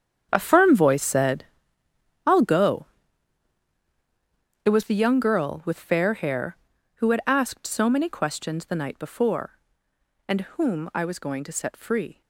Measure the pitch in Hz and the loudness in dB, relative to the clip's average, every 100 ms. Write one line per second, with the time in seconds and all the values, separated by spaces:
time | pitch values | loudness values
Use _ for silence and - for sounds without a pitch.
0 | _ _ _ 202 - 330 381 233 147 139 | _ _ _ -2 4 6 8 6 4 2
1 | - 135 135 139 - _ _ _ _ _ | 0 0 0 -2 -8 _ _ _ _ _
2 | _ _ - 370 247 160 196 110 - _ | _ _ 2 2 4 4 2 0 -10 _
3 | _ _ _ _ _ _ _ _ _ _ | _ _ _ _ _ _ _ _ _ _
4 | _ _ _ _ _ _ - 214 - 208 | _ _ _ _ _ _ -2 -2 0 0
5 | 226 262 226 214 143 156 165 165 - 170 | 2 2 2 0 -2 -6 -8 -8 -2 0
6 | 185 220 151 127 147 - _ _ _ _ | 0 -2 -4 -4 -6 -12 _ _ _ _
7 | 226 226 - 277 254 - - - 226 269 | 0 0 0 0 0 -8 -10 -2 0 0
8 | 339 - 151 - - 160 - 170 139 - | -2 -4 -4 -4 -8 -8 -6 -6 -6 -10
9 | - - 240 160 - _ _ _ _ _ | -14 -2 -2 -2 -8 _ _ _ _ _
10 | _ _ - 196 190 - 302 165 165 - | _ _ -6 -6 -6 -2 -2 -2 -4 -6
11 | 170 180 143 135 147 - - - - 226 | -6 -6 -8 -8 -8 -8 -8 -10 -6 -4
12 | 165 - | -4 -14